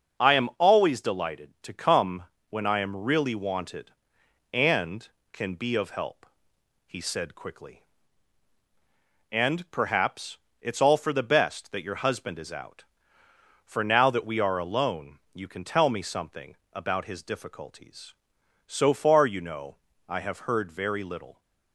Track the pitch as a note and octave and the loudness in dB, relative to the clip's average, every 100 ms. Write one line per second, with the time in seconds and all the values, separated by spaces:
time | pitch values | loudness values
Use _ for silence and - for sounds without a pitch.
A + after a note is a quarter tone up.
0 | _ _ C3 C#3 A#2+ _ F3+ G#3+ F#3 A#2+ | _ _ 4 4 2 _ 6 8 6 2
1 | A#2 F#2+ E2 D2+ D2 _ - G#2 - D#3+ | -4 -4 -4 -8 -16 _ -16 -4 4 4
2 | F#2+ F2+ F2 _ _ A2 G#2 G#2 G2 G2 | 4 -6 -12 _ _ -4 0 0 -2 -6
3 | A2 D#3 C3+ A2 G2 F#2 F2 E2 - _ | -2 0 0 -4 -4 -4 -6 -12 -16 _
4 | _ _ _ _ _ A#2+ D3 C3+ E2 G#2 | _ _ _ _ _ 0 2 2 -2 -8
5 | - _ _ - G2 F2 A#2+ A2+ G2 - | -14 _ _ -6 -6 -4 -2 -2 -2 -6
6 | C#2+ - _ _ _ _ _ _ _ F2+ | -8 -10 _ _ _ _ _ _ _ -10
7 | - G2 E2+ - F#2+ - C#2+ - _ _ | -6 -6 -8 -10 -14 -14 -20 -20 _ _
8 | _ _ _ _ _ _ _ _ _ _ | _ _ _ _ _ _ _ _ _ _
9 | _ _ _ A2 B2+ E3+ - - A2+ G#2 | _ _ _ 0 0 0 -6 -4 0 2
10 | G2+ - - - _ _ A#2 - C#3 D3+ | 0 -2 -16 -16 _ _ -8 2 4 4
11 | D#3 C#3 A#2 D3+ E2+ - - G2+ F2 G2 | 2 -2 2 2 2 -4 -10 -8 -6 -2
12 | C3 B2 - E2 D#2 D#2 A#1+ - _ _ | -2 -2 -6 -10 -10 -10 -12 -18 _ _
13 | _ _ _ _ _ _ _ A#2 G#2+ A2+ | _ _ _ _ _ _ _ -4 4 6
14 | C3 A#2+ A2 A2 G2 F#2 F2 A2+ C#3 E2 | 6 4 -2 0 0 0 -2 -2 -2 -4
15 | C#2+ D2+ _ F2+ G2+ F#2+ F2+ E3 D3+ G#2+ | -12 -20 _ -14 -12 -12 -2 2 2 2
16 | - G2 E2 - C#2+ D2+ _ G2 F#2 F#2+ | -4 -8 -8 -12 -18 -20 _ -10 -4 -4
17 | F2+ F2 - G#2 D#2 - D2 - - - | -4 -12 -8 -10 -10 -14 -16 -18 -20 -20
18 | - _ _ _ _ _ _ - C#3+ C#3 | -20 _ _ _ _ _ _ 2 2 4
19 | D3+ D#3 C#3 F#2+ E2+ D2+ C#2+ _ _ _ | 6 6 6 0 -8 -10 -12 _ _ _
20 | - F#2 G2 F#2 - A2+ F#2+ E2 G2 G#2 | -8 -6 -6 -8 -2 -2 -2 -4 -4 -4
21 | F#2 E2+ C2+ C#2+ _ _ _ | -6 -10 -12 -20 _ _ _